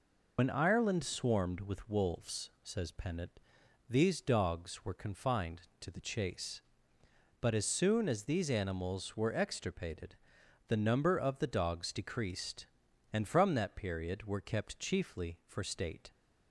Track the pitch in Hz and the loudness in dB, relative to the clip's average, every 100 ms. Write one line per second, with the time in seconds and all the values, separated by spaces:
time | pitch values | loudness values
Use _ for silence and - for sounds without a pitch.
0 | _ _ _ - 127 135 170 226 220 180 | _ _ _ 2 2 4 4 4 4 2
1 | 139 - 123 107 90 87 101 98 - 104 | 0 0 4 4 4 -2 -4 -6 0 2
2 | 92 82 - - - _ - - 85 - | 2 0 -6 -10 -10 _ -8 -4 -4 -6
3 | - 82 90 - _ _ - _ - 120 | -6 -6 -8 -12 _ _ -20 _ 0 4
4 | 185 160 - 113 90 85 87 - - 90 | 4 2 2 4 4 0 -6 -10 -8 -6
5 | 113 95 135 120 85 80 - _ - - | -8 -2 0 0 0 -6 -14 _ -14 -10
6 | - - 95 - - - _ _ _ _ | -6 -2 -2 -2 -10 -10 _ _ _ _
7 | - _ _ _ 117 110 - - 180 226 | -20 _ _ _ 0 2 0 2 4 4
8 | 202 107 104 170 156 113 98 92 92 95 | 2 -2 0 0 2 2 2 0 -2 -2
9 | - - 110 160 202 - 92 - 85 78 | -4 0 0 2 -2 -4 -8 -6 -8 -8
10 | 98 - _ - - _ _ 110 107 127 | -12 -16 _ -20 -20 _ _ 2 4 4
11 | 160 185 135 139 147 110 85 85 - - | 4 2 0 0 0 2 0 0 -4 -6
12 | - - 101 90 - - - _ _ _ | -6 -4 -4 -4 -8 -12 -18 _ _ _
13 | _ 110 107 156 196 135 98 - 95 82 | _ -4 2 4 4 2 0 -4 -4 -4
14 | 82 101 110 101 - 110 - - - 190 | -4 -6 -4 -6 -2 -4 -4 -10 -2 -2
15 | 175 - 85 82 _ - 98 - 87 - | -2 -6 -6 -8 _ -8 -6 -4 -6 -6
16 | - _ _ _ _ | -18 _ _ _ _